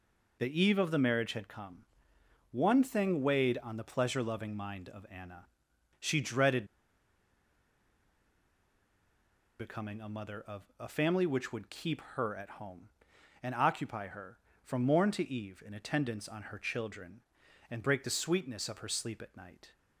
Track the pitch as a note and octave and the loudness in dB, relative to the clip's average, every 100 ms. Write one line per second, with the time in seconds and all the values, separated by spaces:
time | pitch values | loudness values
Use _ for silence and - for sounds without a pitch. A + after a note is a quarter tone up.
0 | _ _ _ _ B2 D#3 G3 G3 F3 D#3+ | _ _ _ _ -2 4 6 6 4 4
1 | B2 A#2 A2+ A#2 G2+ - G2 F2+ - _ | 4 4 0 -4 -8 -12 -12 -14 -20 _
2 | _ _ _ _ _ A#2 E3+ C4 B3+ G#3+ | _ _ _ _ _ 2 6 6 4 2
3 | G3 E3+ C3+ C#3 C3 B2 A#2+ A2 A2+ - | 2 2 4 4 4 2 -4 -8 -4 0
4 | B2 C3+ A2+ A2 G#2+ G#2 G2+ G2 F2+ G#2 | 2 2 -2 -2 -4 -6 -6 -8 -12 -16
5 | F#2+ F#2 F2+ F2+ - _ _ _ _ _ | -14 -14 -12 -14 -20 _ _ _ _ _
6 | - D#3 A#2+ A#2+ C#3 B2+ G2+ _ _ _ | 0 0 0 4 4 4 -4 _ _ _
7 | _ _ _ _ _ _ _ _ _ _ | _ _ _ _ _ _ _ _ _ _
8 | _ _ _ _ _ _ _ _ _ _ | _ _ _ _ _ _ _ _ _ _
9 | _ _ _ _ _ - A2+ - G#2 G#2+ | _ _ _ _ _ -14 -10 -6 -6 -8
10 | G#2+ G#2+ G#2 G#2 - G2+ - _ A#2 - | -8 -8 -8 -10 -10 -12 -14 _ -6 0
11 | D#3 F#3 F3+ C3 - A#2 G2 - E3+ D3 | 2 4 2 2 -2 -8 -8 -6 -4 -4
12 | - - A2+ G2 G2+ - G#2 F2+ G2+ _ | -6 -2 -2 -4 -12 -12 -14 -14 -20 _
13 | _ _ - _ B2+ A#2+ D3 - C3+ A2 | _ _ -20 _ -6 4 4 4 -6 -6
14 | G2 G2+ F#2+ - _ _ - B2+ B2+ D#3 | -8 -10 -14 -18 _ _ -4 2 6 6
15 | G3+ G3 C#3 B2+ G2 F#2 G#2 G#2 - D3+ | 6 2 -4 -4 -6 -12 -12 -12 -2 0
16 | B2 G#2+ - A2 G2+ G2+ - B2+ A2 G#2 | 0 -4 -8 -12 -12 -8 -6 -4 -6 -8
17 | F2+ G2+ _ _ _ - _ A#2 B2+ C#3 | -16 -18 _ _ _ -20 _ -2 2 2
18 | A#2+ - - F#3 C3+ A2 - G#2+ A2 - | 2 -4 2 0 0 -8 -8 -8 -6 -4
19 | A#2 G#2 - G#2+ F2+ - - _ _ _ | -4 -8 -12 -14 -18 -20 -20 _ _ _